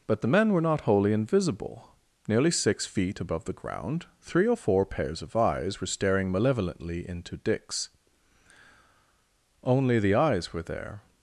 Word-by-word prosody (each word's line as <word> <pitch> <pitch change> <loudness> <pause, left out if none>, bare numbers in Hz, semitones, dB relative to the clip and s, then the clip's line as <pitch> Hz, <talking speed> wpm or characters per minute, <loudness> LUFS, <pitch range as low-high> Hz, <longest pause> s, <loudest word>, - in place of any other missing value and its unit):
But 110 - -1
the - - -1
men 215 +2 +5
were 170 - +3
not 160 -2 +1
wholly 100 -1 +4
invisible. 145 - -1 0.3
Nearly 125 +11 +4
six 175 - +2
feet 95 0 -3
above 80 -4 -5
the - - -8
ground, 165 +5 -6 0.2
three 180 +5 +2
or 240 -1 +3
four 95 - +2
pairs 95 - -6
of - - -14
eyes 95 - 0
were 95 - -5
staring 95 0 +1
malevolently 90 -6 -1
into 85 -2 -10
Dick's. - - -3 1.7
Only 125 -2 +3
the 100 -1 +3
eyes 145 - +2
were 85 - -6
there. - - -10
105 Hz, 155 wpm, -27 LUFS, 95-155 Hz, 1.7 s, men